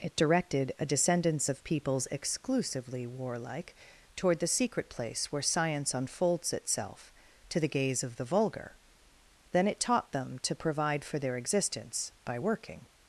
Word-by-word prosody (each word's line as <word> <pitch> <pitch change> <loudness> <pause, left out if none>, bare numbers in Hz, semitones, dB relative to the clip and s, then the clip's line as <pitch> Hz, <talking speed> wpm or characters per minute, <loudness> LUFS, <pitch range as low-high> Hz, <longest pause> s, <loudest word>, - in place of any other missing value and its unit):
It 170 -3 -7
directed 160 -5 +3
a 160 - -1
descendants 155 0 +4
of 135 0 -4
peoples 135 -5 0
exclusively 135 - -2
warlike 125 +6 -8 0.4
toward 175 -3 +3
the 170 - 0
secret 240 +8 +2
place 115 -3 -3
where 145 -1 -2
science 150 -2 +2
unfolds 165 +7 0
itself - - -3 0.4
to - - 0
the 160 - +2
gaze 135 -3 +1
of 120 -3 -7
the 130 - -5
vulgar; 205 - 0 0.8
then 180 +3 +5
it 205 - 0
taught 240 -1 +2
them 130 -2 -4
to 165 - +1
provide 150 -1 0
for 155 - -4
their 130 -3 -2
existence 125 - 0
by 120 -1 -4
working. 215 - -4
145 Hz, 150 wpm, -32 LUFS, 130-175 Hz, 0.8 s, then